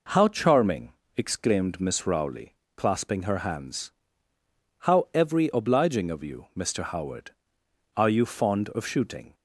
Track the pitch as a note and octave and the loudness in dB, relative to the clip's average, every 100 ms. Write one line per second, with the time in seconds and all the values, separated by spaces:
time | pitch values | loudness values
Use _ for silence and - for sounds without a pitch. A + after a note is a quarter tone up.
0 | - F3+ G#3+ - E3+ C#3 G#2 C#2+ A#1 _ | 2 4 4 4 6 6 4 -2 -8 _
1 | _ - A#2+ - B2 G2 F#2 F2 F#2 - | _ -6 -6 -2 2 2 0 -2 -2 -2
2 | - E2+ D2 A#1 - _ _ - A2 F#2 | 0 -2 -2 -6 -16 _ _ -2 -2 -2
3 | - G2 F#2+ F#2+ F#2+ D#2 C2+ - - _ | -4 -4 -2 -2 -4 -6 -8 -12 -12 _
4 | _ _ _ _ _ _ _ _ - F#3 | _ _ _ _ _ _ _ _ 2 2
5 | - D#3+ D#3+ E3 D#3+ A#2+ A2+ B2+ E3 A#2+ | 2 0 2 2 0 0 2 2 2 0
6 | F2 D#2 D2+ B1 - - F2+ - D#2+ F2 | -2 -6 -8 -12 -12 -6 -6 -6 -6 -6
7 | D2 A#1 - _ _ _ _ _ _ - | -8 -10 -16 _ _ _ _ _ _ 0
8 | A2 A2 A#2+ - G#2+ G2+ G#2 A2+ - C#3+ | 2 2 0 0 0 0 -2 -6 -4 -4
9 | A#2 - A2+ _ | -4 -8 -16 _